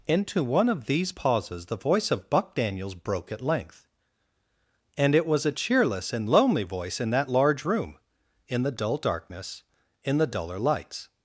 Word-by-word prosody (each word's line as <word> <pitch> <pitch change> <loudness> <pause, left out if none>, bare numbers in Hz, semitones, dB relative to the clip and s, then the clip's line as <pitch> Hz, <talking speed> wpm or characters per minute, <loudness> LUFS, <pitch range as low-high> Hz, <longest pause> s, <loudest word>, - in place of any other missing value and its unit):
Into 180 +2 +1
one 165 - +3
of 175 - -1
these 170 +9 0
pauses 110 - -2
the - - -5
voice 210 +3 +1
of - - -2
Buck 190 -2 +1
Daniels 100 -6 -3
broke 85 - -5
at - - -7
length; - - -3 1.1
and 140 0 +4
it 160 +1 +5
was 155 -1 +1
a 150 - +3
cheerless 215 - +1
and 110 -2 -3
lonely 240 - +5
voice 90 -1 -6
in 120 -3 -2
that 130 +3 +1
large 140 +3 +3
room, 125 - -2 0.5
in 125 0 -1
the 140 - 0
dull 110 -3 -2
darkness, - - -5 0.4
in 140 +2 +1
the 160 -1 +3
duller 90 -1 -6
lights. 150 +4 -2
140 Hz, 175 wpm, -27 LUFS, 105-165 Hz, 1.1 s, it